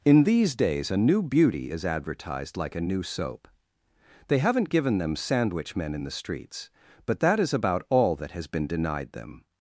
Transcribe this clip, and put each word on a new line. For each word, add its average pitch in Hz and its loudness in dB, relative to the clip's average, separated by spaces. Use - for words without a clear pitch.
In 147 8
these 208 4
days 76 0
a 95 0
new 147 4
beauty 117 2
is 82 -6
advertised 76 -6
like 78 -6
a 85 -4
new 92 -2
soap. - -8
They 139 2
haven't 220 0
given 135 2
them 78 -2
sandwich 107 -2
men 78 -4
in 73 -6
the 69 -8
streets, - -10
but - -2
that 202 2
is 165 0
about 101 -2
all 117 2
that 71 -10
has 85 -10
been 76 -4
denied 78 -4
them. 62 -16